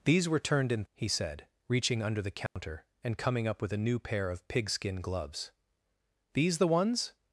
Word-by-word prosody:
"These 170 +4 +6
were 160 -2 +3
turned 135 -3 +2
in," 115 -3 0
He 110 - -4
said, 95 - -1 0.2
reaching 120 -1 +3
under 105 +1 -1
the 100 -1 -4
counter 80 -1 -8 0.2
and 115 -4 -3
coming 120 -4 +1
up 110 -1 -3
with 105 - -2
a 105 - -1
new 120 +3 +1
pair 100 -4 -2
of 90 +2 -8
pigskin 100 -5 -1
gloves. 90 -5 -5 0.8
"These 165 +5 +4
the 190 - +6
ones?" 195 +9 +3
115 Hz, 190 wpm, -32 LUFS, 100-140 Hz, 0.8 s, These